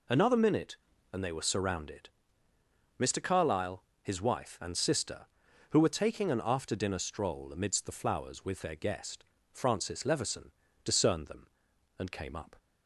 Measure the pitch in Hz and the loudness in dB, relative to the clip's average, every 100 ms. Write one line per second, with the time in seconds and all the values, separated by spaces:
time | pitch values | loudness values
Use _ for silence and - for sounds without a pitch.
0 | _ 127 226 240 220 127 80 - _ _ | _ 4 6 6 4 2 -4 -16 _ _
1 | _ 92 95 80 - 101 92 87 73 69 | _ -4 -4 -2 -2 0 0 -2 -6 -14
2 | - _ _ _ _ _ _ _ _ - | -20 _ _ _ _ _ _ _ _ 0
3 | 131 - - 185 156 98 92 92 _ _ | 0 0 2 4 4 2 0 -6 _ _
4 | - 90 110 82 69 - 87 87 - 147 | -6 -2 0 0 -4 -10 -6 -2 2 0
5 | - - - _ _ _ _ 151 160 - | 0 -10 -16 _ _ _ _ 4 4 2
6 | 214 - 196 120 110 131 - 104 104 92 | 0 0 0 0 2 0 0 -2 0 0
7 | - - 98 69 69 73 101 - - - | -4 -2 -2 -2 -8 -4 -2 -2 -4 -4
8 | 123 90 64 69 95 95 82 80 104 90 | -2 -2 -6 -8 -8 -6 -8 -4 -4 -4
9 | - - - _ _ - 131 104 - - | -8 -14 -18 _ _ -2 0 2 -2 -4
10 | 123 151 101 - 71 _ _ _ - - | -2 -2 -2 -6 -10 _ _ _ -2 4
11 | 120 85 73 - - _ _ _ _ - | 4 2 -4 -14 -20 _ _ _ _ -8
12 | 92 - 69 80 - - _ _ | -8 -6 -10 -10 -12 -20 _ _